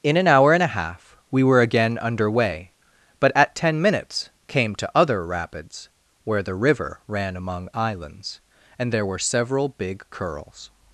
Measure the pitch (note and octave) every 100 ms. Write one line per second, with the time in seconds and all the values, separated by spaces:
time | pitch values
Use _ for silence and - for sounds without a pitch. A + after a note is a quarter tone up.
0 | C#3+ D#3+ F#3 C#3 C#3+ E3+ E3 G#2 E2 F2+
1 | _ _ _ C3 C3 B2+ A#2 A#2+ A2+ A#2
2 | A#2 A2+ G#2+ A#2 G#2+ D#2+ F#2+ _ _ _
3 | _ _ C#3 C#3 C#3+ - E3 D#3 G3 D3+
4 | - - - _ - C#3 A2 G2 G2+ D3+
5 | E3+ G#2 E2+ F2 E2 - E2 - - _
6 | _ _ - G#2 F#2+ F#2 B2+ C#3+ D#2 -
7 | - G2+ G2 F#2 F2+ F2+ F2+ A2+ A2+ F#2+
8 | D#2 F#2+ - - _ _ _ - B2 A2+
9 | G2 F#2 - A#2+ A#2+ C3+ C#3 - F#2 G2
10 | - - F#2 D2 - - - _ _